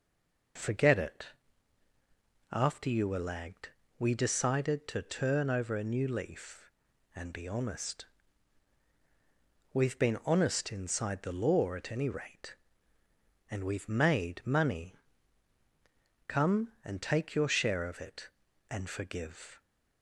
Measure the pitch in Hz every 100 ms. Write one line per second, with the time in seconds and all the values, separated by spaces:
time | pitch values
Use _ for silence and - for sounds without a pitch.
0 | _ _ _ _ _ - - 107 147 110
1 | 78 - - - _ _ _ _ _ _
2 | _ _ _ _ _ 110 139 - 135 113
3 | 101 95 87 87 85 - - _ _ _
4 | 120 117 - - 127 139 143 147 - 104
5 | - - 131 143 139 123 117 107 107 120
6 | 135 117 87 78 - - - _ _ _
7 | _ 87 87 85 87 110 123 82 - -
8 | - _ _ _ _ _ _ _ _ _
9 | _ _ _ _ _ _ _ 135 131 -
10 | 123 110 - 170 160 - - 101 92 -
11 | 107 98 - 90 120 180 95 90 - 113
12 | 139 - - - - - _ _ _ _
13 | _ _ _ _ _ 104 95 101 - 110
14 | 160 131 87 90 - 147 156 85 85 -
15 | _ _ _ _ _ _ _ _ _ _
16 | _ _ - 143 156 208 226 _ - 98
17 | - 156 - 151 147 - 117 92 87 -
18 | 87 - - _ _ _ _ 110 92 -
19 | 95 90 80 85 - - _ _ _ _